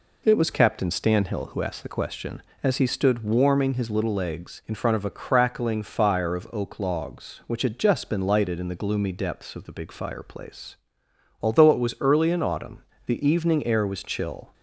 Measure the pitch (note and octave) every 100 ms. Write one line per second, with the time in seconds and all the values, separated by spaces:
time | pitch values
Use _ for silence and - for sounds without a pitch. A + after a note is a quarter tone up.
0 | _ _ A3+ G3+ D#3+ - A#2 - F#2 -
1 | A2+ A2 F#2+ D#2+ C2+ - E2+ - - -
2 | E2 - - - - _ C#3 - C3 -
3 | C3+ A#2+ G#2+ A#2 C#3 C#3 C3+ B2+ A2+ G#2+
4 | A2+ G2+ F2+ D#2+ F2 - - A2 A#2 A2
5 | G2 - - B2+ B2 - A#2+ A2 G#2 -
6 | G#2+ F2+ F2 F2+ - A2 G2 - F#2+ E2+
7 | C#2+ - - - - A#2 B2+ A#2+ G#3 D#3+
8 | - G2+ F#2+ G#2 F#2 F2 F2+ F2+ G2+ G#2
9 | G2+ F#2 F#2 - - - - E2 E2 -
10 | - - - - - - - - _ _
11 | _ _ _ _ A2 A2+ D#3 B2 A#2+ -
12 | C#3 D3+ D#3+ F3 A2+ D#2+ - - _ _
13 | - A#2+ C#3+ E3+ E3 D#3 A#2 A2+ G#2 F#2+
14 | - - E2 G1+ - _